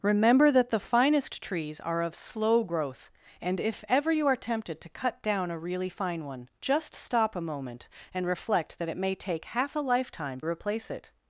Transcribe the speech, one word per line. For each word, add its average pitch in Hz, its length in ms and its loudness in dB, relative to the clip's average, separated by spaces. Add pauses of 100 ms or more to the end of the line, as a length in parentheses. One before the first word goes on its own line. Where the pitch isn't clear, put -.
Remember 226 500 6
that 247 200 4
the 214 80 2
finest 277 640 2
trees 151 360 -6
are 170 220 -2
of 170 140 -2
slow 226 480 2
growth; 160 480 -4 (280)
and 185 200 -2
if - 280 -2
ever 277 240 2
you 311 140 2
are 269 100 4
tempted 220 460 -6
to - 80 -16
cut - 320 -4
down 190 300 0
a 165 80 -4
really 180 300 -2
fine 175 360 -4
one, 127 240 -10 (100)
just 302 360 -2
stop 220 400 0
a 180 60 -2
moment 139 460 -6 (240)
and 185 140 -2
reflect 180 540 0
that 165 100 -2
it 127 80 -4
may 190 160 -2
take 185 320 -4
half 269 300 -4
a 311 40 0
lifetime 247 640 -2
replace 208 460 -4
it. - 200 -8 (180)